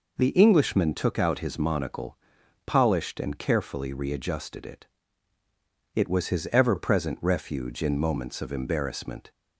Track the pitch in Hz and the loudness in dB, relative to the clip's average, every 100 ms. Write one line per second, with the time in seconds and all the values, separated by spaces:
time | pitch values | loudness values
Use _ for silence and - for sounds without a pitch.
0 | _ - 131 160 220 180 123 101 82 73 | _ 0 2 6 8 8 4 2 2 2
1 | 120 - 87 76 78 - 78 76 65 - | -2 2 0 0 -4 -2 -2 0 -4 -6
2 | 62 _ _ _ _ _ - 139 123 90 | -10 _ _ _ _ _ 0 2 4 2
3 | - - 71 73 - 113 - 71 67 67 | -2 -6 -6 -6 0 0 0 -6 -6 -4
4 | 69 71 85 78 - - - - - _ | -4 -4 -4 -6 -8 -12 -12 -16 -20 _
5 | _ _ _ _ _ _ _ _ _ - | _ _ _ _ _ _ _ _ _ -4
6 | 95 90 - 87 82 123 123 92 - 98 | 0 0 0 -4 2 2 2 0 2 0
7 | 82 - 90 85 - 69 62 60 76 71 | 0 -2 0 -2 -2 -6 -6 -4 -2 0
8 | 80 71 62 - 65 67 65 80 69 - | 0 -2 -6 -8 -6 -6 -2 -2 -2 -6
9 | - 58 - _ _ | -10 -12 -14 _ _